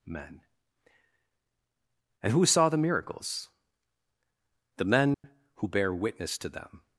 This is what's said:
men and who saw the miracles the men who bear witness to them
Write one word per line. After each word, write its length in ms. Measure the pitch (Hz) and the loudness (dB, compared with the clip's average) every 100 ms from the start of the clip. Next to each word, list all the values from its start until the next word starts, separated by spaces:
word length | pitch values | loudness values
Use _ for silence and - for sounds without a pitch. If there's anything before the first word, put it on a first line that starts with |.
men 360 | - 80 71 80 _ _ _ _ _ _ _ _ _ _ _ _ _ _ _ _ _ _ | -10 -12 -12 -20 _ _ _ _ _ _ _ _ _ _ _ _ _ _ _ _ _ _
and 120 | 98 | 0
who 120 | 135 | 4
saw 240 | 185 175 160 | 4 6 4
the 80 | 156 | 4
miracles 720 | 160 131 - - - - - _ _ _ _ _ _ _ _ _ _ _ _ - | 0 -2 -4 -12 -10 -10 -12 _ _ _ _ _ _ _ _ _ _ _ _ -6
the 80 | |
men 440 | 95 123 143 143 - _ _ - | 2 4 4 0 -6 _ _ -8
who 120 | 104 | -4
bear 260 | 101 98 | 0 0
witness 440 | 90 107 - 85 - | -2 -4 -4 -8 -8
to 100 | 80 | -8
them 340 | 71 - - _ | -10 -16 -20 _